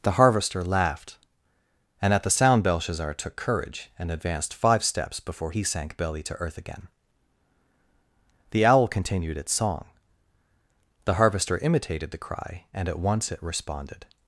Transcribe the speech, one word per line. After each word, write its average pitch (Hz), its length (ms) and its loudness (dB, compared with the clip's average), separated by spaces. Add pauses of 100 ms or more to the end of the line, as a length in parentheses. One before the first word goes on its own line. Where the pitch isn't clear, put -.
The 104 80 2
Harvester 107 520 4
laughed 90 540 -2 (840)
and 101 120 4
at 101 80 0
the 95 80 -2
sound 127 320 6
Belshazzar 82 500 -2
took - 220 -10
courage - 640 -6
and 82 100 -6
advanced 82 460 -4
five 113 280 4
steps - 360 -4
before 82 320 -8
he 95 160 -4
sank 78 320 -6
belly 78 260 -4
to - 120 -8
earth 82 220 -8
again. - 300 -14 (1600)
The 110 140 4
owl 127 220 8
continued 87 500 -2
its 73 140 -8
song. - 360 -2 (1160)
The 95 120 0
Harvester 98 440 2
imitated 82 540 -2
the - 40 -12
cry - 460 -10 (100)
and 92 140 -2
at 82 140 -4
once 104 320 0
it - 100 -10
responded. 73 640 -8 (200)